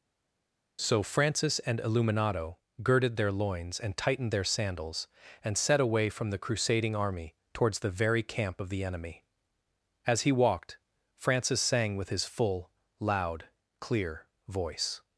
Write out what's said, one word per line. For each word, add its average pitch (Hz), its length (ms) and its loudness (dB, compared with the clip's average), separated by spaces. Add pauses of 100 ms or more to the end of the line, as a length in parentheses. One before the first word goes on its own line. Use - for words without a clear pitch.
(800)
So 110 200 2
Francis 147 580 0
and 117 200 -2
Illuminato 107 760 0 (260)
girded 123 360 2
their 104 140 2
loins 92 480 -4
and 101 180 -4
tightened 131 340 0
their 98 140 0
sandals 85 640 -4 (360)
and 104 140 -2
set 147 200 4
away 113 300 4
from 107 220 -4
the 98 80 -2
Crusading 110 580 0
Army 95 380 -4 (180)
towards 113 280 0
the 107 100 -2
very 110 320 2
camp 104 400 -4
of 95 80 -6
the 95 160 -4
enemy. 85 400 -8 (840)
As 120 140 4
he 143 100 4
walked 123 480 2 (380)
Francis 127 440 2
sang 110 360 2
with 98 140 -4
his 92 140 -2
full, 95 460 -2 (300)
loud, 92 460 -2 (340)
clear 90 480 -2 (180)
voice. 90 540 -4 (160)